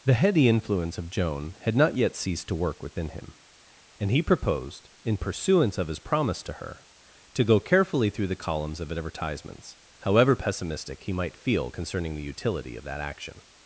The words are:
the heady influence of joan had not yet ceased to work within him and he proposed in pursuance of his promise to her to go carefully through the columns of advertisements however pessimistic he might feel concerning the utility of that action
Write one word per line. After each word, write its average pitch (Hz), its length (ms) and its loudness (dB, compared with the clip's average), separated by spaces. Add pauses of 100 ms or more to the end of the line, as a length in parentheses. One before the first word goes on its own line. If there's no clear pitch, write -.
the 131 120 6
heady 151 340 6
influence 98 480 2
of 87 140 -8
joan 80 480 -2
had 110 160 -2
not 147 200 4
yet 113 200 2
ceased - 320 -6
to 98 80 -2
work 80 260 -2
within 76 280 -6
him - 260 -14 (640)
and 101 100 -2
he 135 140 2
proposed 73 640 -2 (140)
in 110 120 0
pursuance 123 600 0
of 85 120 -2
his 80 100 -6
promise 147 420 -2
to 73 120 -10
her - 340 -14 (480)
to 127 80 2
go 107 160 6
carefully 185 500 4
through 101 160 -2
the 90 180 -4
columns 78 360 -4
of 80 120 -6
advertisements 80 840 -8 (220)
however 117 360 6
pessimistic 80 680 -6
he 101 100 -4
might 90 240 -2
feel 82 320 0
concerning 82 480 -6
the 73 80 -6
utility 69 540 -6
of 60 80 -12
that 71 180 -8
action - 400 -10 (240)